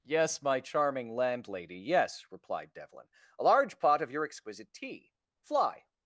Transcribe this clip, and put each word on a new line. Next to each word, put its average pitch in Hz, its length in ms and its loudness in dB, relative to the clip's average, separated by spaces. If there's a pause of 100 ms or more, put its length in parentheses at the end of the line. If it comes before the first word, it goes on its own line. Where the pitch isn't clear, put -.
"Yes, 156 380 2
my 135 180 2
charming 131 540 0
landlady, 107 640 -2
yes," 127 540 0
replied 85 420 -8
Devlin, 69 340 -16 (300)
"A - 60 -6
large 220 360 4
pot 147 220 4
of 131 100 -6
your 151 140 -4
exquisite - 480 -14
tea. - 400 -14 (280)
Fly!" 262 440 0 (200)